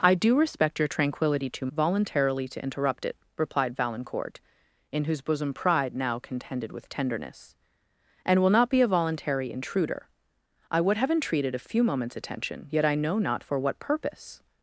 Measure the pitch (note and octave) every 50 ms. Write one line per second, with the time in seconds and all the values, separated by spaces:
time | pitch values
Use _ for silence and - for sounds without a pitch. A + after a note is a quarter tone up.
0 | - F3+ F#3 E3+ - A3+ B3 C#4 D#4+ D4+ - - D#3+ D#3 _ - D3+ D3 - -
1 | D3 C#3+ C#3 - D#3 D3+ D3 C#3 C#3+ B2+ - - C3+ C3 D3 D#3 D3+ E3+ F#3+ G3+
2 | G#3 - - D3 C#3 C3+ C3+ C3+ C3 C3 - - - C3+ - C#3+ C#3 C#3 B2+ -
3 | - - - _ _ _ _ - D#3+ - - C#3+ C3 B2 C3 - B2+ A#2+ A2+ A2+
4 | B2+ - - G#2 - G1+ _ - _ _ _ _ _ _ _ _ _ _ - D3+
5 | D3 D3+ D#3+ C#3 - - D#3 C#3+ D3 C#3+ C3+ - - F#3 E3+ D3 C3+ B2+ - B2+
6 | C3+ B2 A#2 A#2+ - - B2+ B2 - - C3+ B2+ A#2 G#2+ - - - _ - -
7 | C3+ B2+ A#2+ G2 D2+ B1 - - - - _ _ _ _ _ _ _ _ _ _
8 | _ _ _ _ _ - F#3 F#3 F#3 F#3 G3+ A3 B3 B3 - B3+ B3+ G#3+ F#3+ F3
9 | E3 D#3+ D#3+ D3+ - D3+ C#3 C3+ C3 B2 - B2+ C3 - - G3 E3 - - -
10 | - _ _ _ _ _ _ _ _ _ _ _ _ _ - E3 E3+ F#3+ G#3 G#3
11 | B3 C4+ E4 E4 - - E3+ D3 C3+ C3+ B2+ B2 - - - A3+ A#3+ G#3 D3 C3
12 | A#2+ A#2 - A2 - - - - - - - C#2 - C#3 - D#3 D3+ D3+ D3 D3+
13 | D3+ D3+ F#3 A3 G3 B2+ A#2+ - - - D3 C3+ C3 C#3 - _ - - D4 D#4
14 | - - - - - - - - _ _ _ _